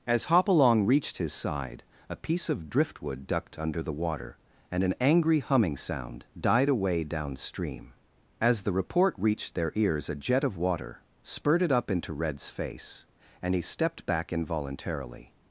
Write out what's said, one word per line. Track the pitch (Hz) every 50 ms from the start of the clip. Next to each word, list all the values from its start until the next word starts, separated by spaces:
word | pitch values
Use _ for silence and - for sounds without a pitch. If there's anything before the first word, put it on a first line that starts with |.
| _
As | 120 120 117 -
Hopalong | - 165 180 185 208 185 160 135 123 117 110 101
reached | 101 135 147 - - - -
his | 90 76
side | - - - 101 78 71 67 62 58 - - _ _ - - _
a | 87
piece | - - - 165 175 - -
of | 151 95 80 73
driftwood | - 131 156 - - - 78 73 67 67 69
ducked | - 87 85 - - - -
under | 78 80 73 82 76
the | 78 73
water | 73 85 82 78 67 60 60 - _ _ _ _ _ _ _
and | 90 90 95
an | 92 92 _
angry | 123 139 160 175 151 160 160 151
humming | 123 - 139 127 104 82 73
sound | 67 - - 80 69 62 58 58 60 - _ _ 85
died | 78 98 104 120 139 143
away | 135 107 95 95 87 85 78
downstream. | 73 82 78 76 71 67 - - - - - 90 76 64 58 58 64 - _ _ _ _ _ _ _ _ _
As | 110 120 120 104 -
the | 107
report | 87 95 92 _ - 175 185 190 -
reached | - 98 110 107 - - - _
their | 87 85 78 -
ears | 107 107 92 78 76 73 -
a | 78
jet | 73 - - 123 135 147
of | 131 98
water | 82 87 92 87 78 69 58 57 - _ _ _ _ _
spurted | - - - _ 143 156 175 180 156
up | 135 123 - -
into | 98 87 - - 78
Red's | 71 82 78 71 69 - -
face | - - 80 67 53 - - - - - - _ _ _ _ - _ _ -
and | 90 92
he | 90
stepped | 85 - - - 160 165 _ - -
back | - 87 82 85 - 90
involuntarily. | 85 82 76 85 78 71 69 69 - - 95 80 73 67 60 58 57 60 - _ _ _ _